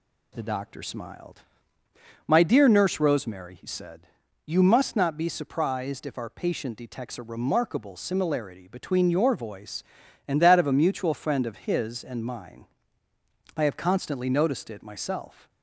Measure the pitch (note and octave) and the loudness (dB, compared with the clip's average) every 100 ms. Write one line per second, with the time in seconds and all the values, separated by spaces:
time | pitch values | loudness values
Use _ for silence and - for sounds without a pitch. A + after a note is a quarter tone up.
0 | _ _ _ - G#2+ G2+ G#2 - G#2+ A2+ | _ _ _ -10 -4 -6 -6 -12 -12 -10
1 | F2+ F2+ - - _ _ _ _ _ _ | -12 -16 -20 -20 _ _ _ _ _ _
2 | - - - D#3+ D#3+ B3 C#4 G#3 G3+ - | -20 -18 4 4 6 6 8 6 4 4
3 | D3+ C#3+ A#2 G2 F2+ F#2 - - F2 E2 | 2 2 0 -8 -12 -16 -14 -14 -14 -16
4 | _ _ _ _ - F3 F#3 A#3 - G#3+ | _ _ _ _ -2 4 6 4 2 0
5 | F3 D3+ E3 - - - D3 C3 C3 C3+ | -2 -2 -6 -6 -8 -4 -2 -2 -6 -8
6 | C#3 - A#2 - F3 E3+ C3 A2 A#2 - | -8 -10 -10 -4 -4 -4 -6 -8 -12 -12
7 | B2+ - A2+ A2+ B2 G#3 B3 C3+ G#2 F#2 | -12 -12 -8 -4 0 0 -2 -6 -8 -14
8 | - F#3+ F3+ C#3 G2+ F2+ F#2 A#2+ - F#3 | -4 -2 -2 -4 -6 -16 -18 -16 -2 2
9 | F3+ E3+ B3 F3 A2+ F#2+ G#2 - _ _ | 2 2 0 0 -6 -10 -12 -14 _ _
10 | - _ - C#3+ E3+ F3+ C#3+ C3+ E3+ F#3+ | -20 _ -4 4 6 6 6 4 4 2
11 | F3 C#3+ D#3 C#3 A#2 G#2 - E3 A2+ A#2+ | -2 -2 -2 -2 -2 -6 -4 -2 -2 -8
12 | - B2 A2+ A#2+ F2 B1 - _ _ _ | -8 -6 -6 -8 -14 -20 -20 _ _ _
13 | _ _ _ _ _ - D3+ - F3 F#3+ | _ _ _ _ _ -2 -2 0 -2 -2
14 | - C3 B2+ C3+ D#3+ C3 - G#2 G#2+ G#2 | -2 -6 -2 0 0 -2 -8 -14 -14 -12
15 | - F3+ - _ _ _ | -8 -8 -10 _ _ _